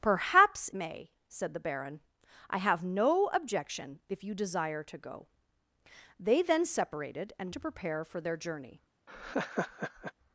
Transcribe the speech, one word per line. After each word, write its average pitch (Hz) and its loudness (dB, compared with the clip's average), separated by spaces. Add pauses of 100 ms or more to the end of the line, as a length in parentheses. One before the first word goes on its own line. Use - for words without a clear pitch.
"Perhaps 349 6
may," 165 -8 (160)
said 165 -6
the 165 -6
Baron; 143 -6 (500)
"I 190 -2
have 185 2
no 254 4
objection, 175 -4 (100)
if 190 -6
you 202 -8
desire 170 -4
to - -14
go." - -14 (920)
They 233 4
then 330 4
separated, 151 -2
and 180 -6
to 277 -8
prepare 160 -4
for 170 -8
their 165 -2
journey. 151 -8 (1600)